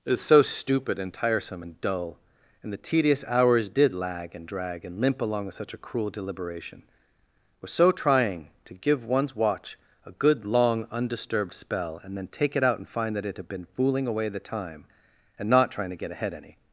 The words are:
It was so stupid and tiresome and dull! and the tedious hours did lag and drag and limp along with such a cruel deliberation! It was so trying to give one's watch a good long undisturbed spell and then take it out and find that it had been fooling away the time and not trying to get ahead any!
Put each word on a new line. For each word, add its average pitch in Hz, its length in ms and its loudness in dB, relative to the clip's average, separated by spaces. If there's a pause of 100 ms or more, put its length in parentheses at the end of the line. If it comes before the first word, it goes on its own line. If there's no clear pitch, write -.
It - 60 -8
was 123 120 2
so 151 200 10
stupid 135 560 0
and 92 160 -6
tiresome 107 480 -2
and 87 220 -12
dull! 90 380 -4 (440)
and 104 100 -6
the 98 40 -6
tedious 147 500 2
hours 120 420 4
did 123 240 4
lag 90 400 -6
and 82 140 -12
drag 90 380 -6
and 90 160 -8
limp 131 200 0
along 107 260 -4
with 92 80 -10
such - 180 -10
a - 100 -14
cruel 110 260 -4
deliberation! 90 760 -8 (760)
It - 60 -16
was - 100 -10
so 175 180 6
trying 120 600 2 (120)
to - 120 -16
give 131 300 0
one's 131 300 0
watch 107 420 0 (300)
a 95 60 -16
good 139 320 2
long 113 480 2
undisturbed 113 600 -2
spell 85 520 -6
and 98 120 -8
then 95 120 -6
take - 260 -2
it 135 80 2
out 123 140 4
and 95 100 -12
find 113 300 -4
that 101 80 -4
it 98 100 -4
had 90 140 -12
been 92 160 -8
fooling 131 420 0
away 110 220 -2
the 98 100 -6
time 87 460 -8 (520)
and 107 120 -4
not 127 200 6
trying 95 220 -6
to 90 60 -8
get 87 160 -6
ahead 92 200 -4
any! 76 260 -16 (140)